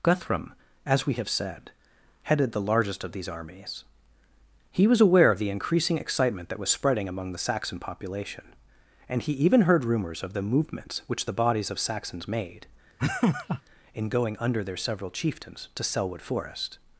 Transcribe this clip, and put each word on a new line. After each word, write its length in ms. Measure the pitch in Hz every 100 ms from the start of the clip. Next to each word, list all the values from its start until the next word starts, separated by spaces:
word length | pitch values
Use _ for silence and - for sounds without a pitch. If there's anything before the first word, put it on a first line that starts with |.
Guthrum, 520 | - 180 - 90 85 - _ _
as 220 | - 135
we 80 | -
have 160 | 120 104
said, 420 | - 98 85 - _ _ _ _ _
headed 300 | - 147 127
the 80 | 110
largest 420 | 101 113 104 95
of 80 | 92
these 180 | 95 87
armies. 540 | 82 82 92 101 - - _ _ _ _ _ _ _ _
He 160 | - 208
was 140 | 233
aware 300 | 208 180 135
of 60 | 95
the 140 | 104
increasing 460 | 101 - 165 - 165
excitement 520 | - - 127 98 87
that 100 | 98
was 120 | 98
spreading 360 | - 139 117 98
among 260 | 92 92
the 40 | 90
Saxon 400 | - 110 - 87
population, 800 | - 90 92 98 101 - - - _ _ _ _ -
and 140 | 123
he 120 | 151
even 280 | 135 160 247
heard 240 | 175 170
rumors 380 | 117 117 87 82
of 100 | 92
the 80 | 101
movements 600 | 101 131 160 - - -
which 200 | - 120
the 80 | -
bodies 360 | 101 117 110 98
of 100 | 95
Saxons 480 | - 107 - 87 82
made, 380 | 113 90 113 - - _ _ - 740 208 139 - - _ - _
in 160 | - 110
going 260 | 123 113 107
under 240 | 120 113
their 120 | 95 92
several 360 | - 101 95
chieftains 580 | - 160 - - - - -
to 80 |
Selwood 380 | 113 120 95 85
Forest. 580 | - 110 - - - - -